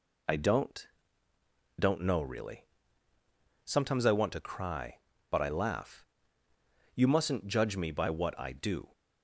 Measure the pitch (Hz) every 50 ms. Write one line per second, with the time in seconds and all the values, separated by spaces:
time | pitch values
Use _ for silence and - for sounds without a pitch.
0 | _ _ _ _ _ - 80 78 76 98 107 131 - - - - - - _ _
1 | _ _ _ _ _ _ _ _ _ _ _ _ _ _ _ - - 95 98 85
2 | 90 92 90 82 73 65 64 58 53 55 113 - _ _ _ _ _ _ _ _
3 | _ _ _ _ _ _ _ _ _ _ _ _ _ - - 147 139 - 139 127
4 | 117 117 104 104 107 90 - - _ - - - 95 90 82 71 60 60 - _
5 | _ _ _ _ _ _ - 78 73 71 73 82 101 113 82 52 - - - -
6 | - _ _ _ _ _ _ _ _ _ _ _ _ _ _ _ _ _ _ 127
7 | 127 131 143 160 151 - 143 107 - 101 98 113 110 107 98 95 85 80 78 78
8 | 85 - 82 80 87 82 - - 64 65 67 69 - 104 92 73 50 - _ _
9 | _ _ _ _